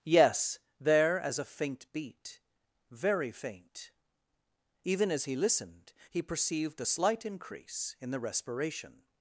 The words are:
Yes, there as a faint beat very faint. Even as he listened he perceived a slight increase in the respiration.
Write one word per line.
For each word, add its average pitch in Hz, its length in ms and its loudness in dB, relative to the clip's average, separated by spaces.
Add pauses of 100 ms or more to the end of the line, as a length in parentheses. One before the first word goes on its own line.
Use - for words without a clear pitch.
Yes, 156 560 6 (200)
there 156 400 4
as 139 200 -4
a 139 60 -6
faint 139 480 -6
beat - 460 -12 (520)
very 147 400 0
faint. - 600 -12 (920)
Even 190 280 0
as 147 140 -2
he 135 100 -4
listened 104 580 -4 (160)
he 170 140 -4
perceived 156 580 -4
a 113 60 -4
slight 214 400 0
increase - 760 -10
in 127 120 -8
the 135 80 -4
respiration. 120 840 -6 (180)